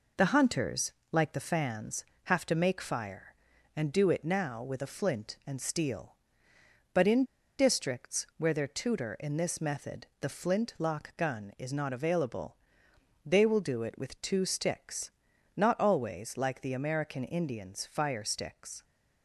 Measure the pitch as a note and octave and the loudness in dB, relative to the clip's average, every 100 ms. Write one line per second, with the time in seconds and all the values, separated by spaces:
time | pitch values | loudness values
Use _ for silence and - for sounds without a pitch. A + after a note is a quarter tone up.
0 | _ - F#3 C4 C4 - F2+ - - _ | _ 2 4 6 4 4 -2 -2 -6 _
1 | _ E3 D#3 C#3+ - E3 C#3 G#2+ A2+ - | _ 0 2 -2 -2 -2 -2 -4 -8 -10
2 | - _ - F3+ - E3 F3+ F#3 - C3+ | -12 _ 0 0 2 2 2 0 -4 -4
3 | G#2 F#2+ - _ _ _ _ - D#3 F3+ | -4 -10 -16 _ _ _ _ -4 0 4
4 | G3 C#3+ D#3 G3 D#3+ A2+ C3 C3 C#3 - | 4 4 0 -2 -2 -6 -8 -6 -6 -2
5 | G3 A#2+ G#2+ - - C3+ - - D3 F#2+ | 0 0 -6 -14 -10 -6 -4 -2 -2 -4
6 | - _ _ _ _ _ _ _ _ F#3 | -10 _ _ _ _ _ _ _ _ 4
7 | F3+ A#3+ C4 _ _ - C4+ - - B2 | 6 4 2 _ _ 4 4 4 -2 -6
8 | - - - _ D#3+ D3+ C#3 - A#3+ A3+ | -6 -8 -8 _ 0 0 -2 -2 -2 0
9 | A#2 - D3 D3 E3+ - D3+ C#3 - G#2 | -2 -4 -4 -2 -2 -2 -4 -4 -8 -12
10 | - _ C#3+ - E3+ G3 A#3 - D#3+ D3+ | -14 _ -6 -4 0 0 0 -2 -2 -2
11 | - - E3 A2+ G2+ - B2+ C#3+ C#3 B2 | -8 -2 -2 -2 -10 -10 -6 -4 -4 -2
12 | D#3+ F3 C3+ F#2+ D2+ _ _ _ _ _ | 2 2 0 -4 -8 _ _ _ _ _
13 | _ _ D3 F#3 A3 A3 D#3+ A#2+ A2+ - | _ _ 2 6 6 4 0 -2 -4 -6
14 | C3 - - F#3+ F#3+ - F#3 - - - | -10 -8 -2 0 0 0 -2 -4 -10 -10
15 | - _ _ _ _ - G#3+ - G#3 E3+ | -10 _ _ _ _ 2 2 4 4 4
16 | A2 F2+ A2+ - C3 B2+ C3+ B2+ D3+ D#3 | 0 -6 -8 -2 -2 -2 -4 -2 -2 -2
17 | D3+ C3+ B2+ E3+ D#3+ A2+ F#2+ G2 - - | -2 -6 -4 -2 -2 -4 -8 -10 -8 -2
18 | D3 A#2 G#2 - F2 - - - _ _ | -2 -2 -4 -6 -6 -10 -16 -16 _ _
19 | _ _ | _ _